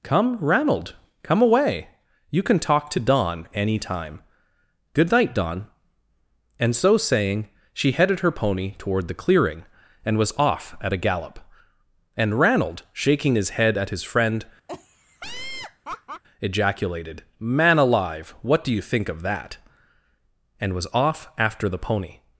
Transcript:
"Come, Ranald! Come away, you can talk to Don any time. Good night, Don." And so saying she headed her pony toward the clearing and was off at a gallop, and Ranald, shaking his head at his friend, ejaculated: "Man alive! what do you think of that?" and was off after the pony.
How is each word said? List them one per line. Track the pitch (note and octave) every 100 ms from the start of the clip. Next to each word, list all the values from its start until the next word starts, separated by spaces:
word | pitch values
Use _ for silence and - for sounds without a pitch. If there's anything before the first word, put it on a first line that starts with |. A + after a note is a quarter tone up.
"Come, | - F3 B3 A#3+
Ranald! | D3+ G#3 D4+ G2 - - _ _
Come | - F#3
away, | A#3+ A#3 C#4+ F2+ - _ _ _ _
you | D#3
can | - F#3
talk | - D3 -
to | C3
Don | A2+ C3+ F2+ E2+ E2
any | G#2 G#2 A2
time. | - F2+ D#2+ D#2 _ _ _ _ _ _ _
Good | - E3+
night, | A#3 F#3+
Don." | A2 E2 F2 G#2+ _ _ _ _ _ _ _ _ _
And | A#2
so | A#2 F#3+ A3
saying | - A2+ G2+ G#2 G#2+ _ _
she | - C#3
headed | B2 F#3 F#3
her | F3
pony | - G#2 F#2 F#2+ -
toward | - F#2+ F2
the | -
clearing | - F#3 G2 D#2+ - _ _ _
and | A2+ G#2+
was | G#2+
off | - D3 - - -
at | G2
a | F#2+
gallop, | G2+ F2+ D2+ - - - _ _ _ _ _ -
and | G#2+ A2
Ranald, | F3+ B3 E2+ E2+ -
shaking | - C#3 D3 D3
his | A#2 F#2+
head | - A2+ G2
at | G2
his | F#2+
friend, | - A#2+ A2+ A2 - _ - F4 _ _ _ _ G#5 B5 C6+ C6+ A#5+ _ - - - D#4 _ _
ejaculated: | G2+ G2 G2+ - F#2+ E2+ D#2+ D2+ _ _
"Man | A2+ C3+ E3 D#3+
alive! | C3 A#2 F2+ D#2 D#2 -
what | A#2 D#3+
do | -
you | G#2+
think | - A#2+ F#2+
of | D#2+
that?" | F#2 G2+ - - _ _ _ _ _ _ _ _ _ _
and | G2+
was | F2+ E2+
off | A#2+ D3 D#3 - -
after | A2 - G#2
the | F2+
pony. | - A2 E2 - _